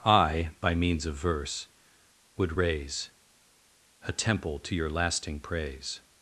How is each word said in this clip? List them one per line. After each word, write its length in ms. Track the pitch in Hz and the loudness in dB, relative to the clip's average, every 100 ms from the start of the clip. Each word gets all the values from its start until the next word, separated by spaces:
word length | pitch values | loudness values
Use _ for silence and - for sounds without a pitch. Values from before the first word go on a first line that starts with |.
I 460 | 110 107 82 80 80 - | 8 6 6 2 -2 0
By 140 | 92 | 2
means 320 | 85 87 85 | 4 2 2
of 80 | 82 | -2
verse, 540 | 71 87 78 64 - - _ _ _ _ _ _ - | -2 0 0 -4 -8 -10 _ _ _ _ _ _ -2
would 200 | 90 87 | -2 2
raise 540 | 87 78 71 - - _ _ _ _ _ _ _ _ _ - | 0 0 -4 -8 -10 _ _ _ _ _ _ _ _ _ -6
A 40 | |
temple 480 | - 113 101 85 71 | -2 0 0 -2 -6
to 160 | - 87 | -4 -2
your 160 | 78 | -2
lasting 480 | 80 85 - - 73 | 0 0 0 -6 -10
praise. 600 | - 85 73 69 - - _ _ | -6 -4 -4 -8 -12 -12 _ _